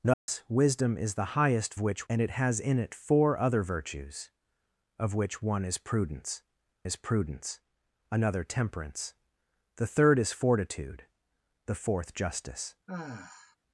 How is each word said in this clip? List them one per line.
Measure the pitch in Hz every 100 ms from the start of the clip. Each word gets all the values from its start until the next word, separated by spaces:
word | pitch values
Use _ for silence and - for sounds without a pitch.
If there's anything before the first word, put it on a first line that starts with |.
Thus, | 113 127 - - -
wisdom | 117 143 131 127 104
is | 107
the | 101 98 147
highest | 147 117 - -
which, | 107 95 -
and | 117
it | 113
has | 123 127 110
in | 135 131
it | 101
four | - - 147 151 139
other | 123 117
virtues; | 92 85 - 73 69 - - _ _ _ _ _ _ -
of | 110
which | 104 101 -
one | 107 104 92
is | -
prudence | - 113 87 71 - - _ _ _ _
is | 92
prudence, | - - 113 78 67 - - _ _ _ _ _
another | 110 113 92
temperance, | 82 135 113 90 76 - - _ _ _ _ _ _ -
the | 117
third | - 151 139
is | 107
fortitude, | - 127 117 92 - 67 65 - _ _ _ _ _
the | -
fourth | 95 - 92 85
justice. | - 92 - - 65 - _ - 180 151 110 98 - - _ _